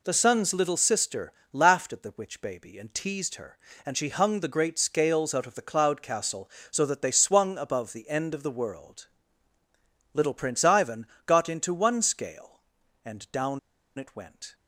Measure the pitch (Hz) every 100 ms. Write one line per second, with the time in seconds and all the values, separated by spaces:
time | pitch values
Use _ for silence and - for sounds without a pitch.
0 | - 170 233 233 190 185 180 170 - 220
1 | - 117 85 _ _ 135 165 180 - 113
2 | 104 - 107 - 104 90 - 98 107 -
3 | 190 196 165 - 65 _ - - - 131
4 | 147 - 208 208 160 156 165 - - -
5 | 160 160 156 135 123 - - 156 147 143
6 | - 110 - 98 98 - - - 143 143
7 | 135 - - 202 190 185 143 131 110 117
8 | 110 151 160 156 143 120 113 87 - -
9 | - _ _ _ _ _ _ _ _ _
10 | _ 147 151 - 135 120 165 202 139 113
11 | 113 _ - 165 165 165 180 175 220 240
12 | 220 - 95 78 - _ _ _ _ _
13 | 117 107 - 131 135 139 _ _ _ 135
14 | 131 - 87 _ - _